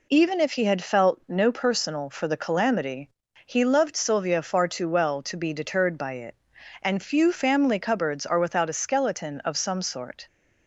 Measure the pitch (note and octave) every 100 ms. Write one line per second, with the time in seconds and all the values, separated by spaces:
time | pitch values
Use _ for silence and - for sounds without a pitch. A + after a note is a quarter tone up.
0 | _ C#4+ E4+ F#4 D4+ - G#3 F#3+ - G3+
1 | F#3 - - F3+ A3+ A#3 B3 A#3 - D3+
2 | C#3 - D#3+ D3+ - E3+ B3 G#3+ C3+ C3
3 | C#3+ _ _ _ - A#3+ B3 C#4 D#4 -
4 | - G#3+ F#3 E3+ D#3 F#3 F3 - E3+ E3+
5 | D#3 C#3+ - F3 E3 D3+ D#3 F#3+ F#3 D#3+
6 | C3+ B2+ A#2 _ _ - - - F#3+ G3
7 | - C#4+ E4+ F4 C4 C#4 C#4 G#3 A3+ A3
8 | D#3+ C#3+ - F3 F3 F3+ E3 D#3+ - C4
9 | B3+ F3+ D#3 C#3+ - D3+ G3 F#3 F3+ C3
10 | B2 - - _ _ _